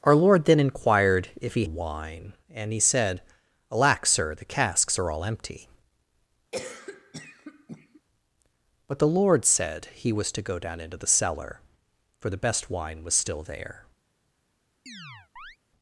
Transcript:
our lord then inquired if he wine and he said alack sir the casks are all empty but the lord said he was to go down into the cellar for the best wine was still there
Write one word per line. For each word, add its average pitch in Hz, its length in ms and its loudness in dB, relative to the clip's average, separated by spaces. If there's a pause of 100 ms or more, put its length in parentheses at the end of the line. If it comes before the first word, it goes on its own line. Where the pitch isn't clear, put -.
our 147 120 8
lord 175 300 6
then 160 140 8
inquired 101 680 4 (100)
if 120 140 -8
he 113 120 0
wine 80 680 -8 (200)
and 107 200 -8
he 110 80 -4
said 98 420 0 (480)
alack 131 360 2
sir 78 280 0
the - 100 -16
casks - 540 -2
are 90 100 0
all 78 140 -4
empty - 460 -8 (3250)
but 143 100 -6
the 151 100 4
lord 175 380 4
said 80 480 -2
he - 180 -4
was 104 200 -2
to 107 100 -6
go 92 160 -6
down 82 240 -8
into 82 160 -12
the - 80 -10
cellar - 560 0 (580)
for - 80 -6
the 95 80 -4
best - 340 -2
wine 80 340 -8
was 85 100 -4
still 78 280 -2
there - 440 -14 (2000)